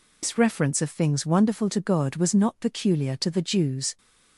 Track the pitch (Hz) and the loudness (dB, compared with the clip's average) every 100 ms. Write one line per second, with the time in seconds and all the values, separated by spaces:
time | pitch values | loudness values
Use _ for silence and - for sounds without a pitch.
0 | _ _ - - 226 - 143 143 156 - | _ _ -6 2 2 2 -2 0 -4 0
1 | 160 143 151 175 214 208 208 208 175 175 | 0 0 2 2 2 2 -2 -2 0 0
2 | 135 156 175 202 208 - 233 - 208 160 | 0 0 2 2 2 -2 -6 -2 0 0
3 | 135 135 185 175 165 202 147 131 131 - | 0 -2 -2 -2 -2 0 0 -2 -6 -10
4 | _ _ _ | _ _ _